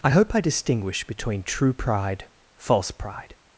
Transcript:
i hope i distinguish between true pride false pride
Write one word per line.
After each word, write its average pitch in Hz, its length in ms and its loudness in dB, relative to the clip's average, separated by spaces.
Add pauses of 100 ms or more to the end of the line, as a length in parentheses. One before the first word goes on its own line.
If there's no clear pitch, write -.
i 143 60 4
hope 175 260 6
i 226 60 2
distinguish 120 640 -2
between 104 380 -6
true 131 300 0
pride 98 520 -2 (300)
false - 360 2
pride - 440 -12 (220)